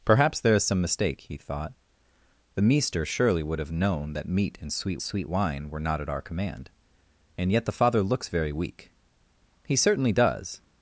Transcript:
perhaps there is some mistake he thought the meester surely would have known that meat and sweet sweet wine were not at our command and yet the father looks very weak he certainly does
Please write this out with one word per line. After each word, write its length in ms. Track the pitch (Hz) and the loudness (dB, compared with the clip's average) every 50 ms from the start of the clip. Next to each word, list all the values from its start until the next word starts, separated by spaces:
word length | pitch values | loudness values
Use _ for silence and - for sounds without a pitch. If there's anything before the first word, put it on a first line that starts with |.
| _ | _
perhaps 340 | - 107 123 143 151 - - | 4 6 6 6 2 2 2
there 160 | - 117 107 | 4 4 4
is 100 | 101 - | 4 4
some 160 | - 101 92 | 2 0 0
mistake 400 | 87 80 - - 107 82 67 - | 0 0 -2 -2 -2 -2 -2 -6
he 160 | - - 76 | -10 -14 -14
thought 360 | 71 - - 73 73 76 85 - _ _ _ _ _ _ _ _ _ _ _ _ _ _ _ _ | -14 -10 -8 -8 -8 -8 -10 -12 _ _ _ _ _ _ _ _ _ _ _ _ _ _ _ _
the 60 | - | 2
meester 440 | 101 113 139 147 135 - - 87 78 | 4 4 4 4 2 0 -2 -4 -4
surely 380 | - - - 123 117 92 82 76 | -4 0 2 2 2 2 2 0
would 160 | 76 80 78 | -2 -4 -4
have 120 | 76 71 | -4 -4
known 420 | 80 82 92 101 90 73 73 76 73 | -2 0 0 0 0 -2 -4 -6 -6
that 140 | 76 - | -8 -4
meat 300 | - 90 98 101 - - - | -2 0 0 0 -2 -4 -10
and 120 | 76 76 - | -10 -8 -8
sweet 280 | - - 98 87 64 | -6 -4 -6 -6 -6
sweet 260 | - - - 101 82 | -8 -6 -6 -6 -4
wine 420 | - 85 95 101 85 71 69 73 73 | -2 -2 -2 -2 -2 -4 -6 -8 -8
were 100 | 76 78 | -8 -4
not 220 | 78 80 78 76 | -2 -2 -2 -2
at 80 | 76 71 | -2 -4
our 120 | 71 69 | -6 -6
command 480 | - - 82 87 101 92 - - - - _ _ _ _ _ _ _ _ _ _ _ _ _ | -6 -6 -6 -4 -4 -4 -6 -10 -14 -16 _ _ _ _ _ _ _ _ _ _ _ _ _
and 140 | - 90 92 | -4 0 2
yet 140 | 101 117 - | 2 2 0
the 60 | - | -2
father 300 | - - 123 120 117 110 | 0 2 2 4 4 2
looks 260 | 95 98 127 123 - | 2 2 -2 -2 -4
very 240 | - - 85 78 76 | -4 -2 -2 -2 0
weak 400 | 71 76 87 - - - - _ _ _ _ _ _ _ _ _ _ _ _ _ _ _ _ | -2 -4 -4 -6 -6 -14 -20 _ _ _ _ _ _ _ _ _ _ _ _ _ _ _ _
he 80 | - 139 | -2 0
certainly 380 | 131 - 202 208 151 131 120 95 | 2 4 4 4 4 2 2 4
does 480 | 120 123 92 58 50 92 - - - _ _ _ _ | 4 4 2 2 -2 -10 -14 -16 -18 _ _ _ _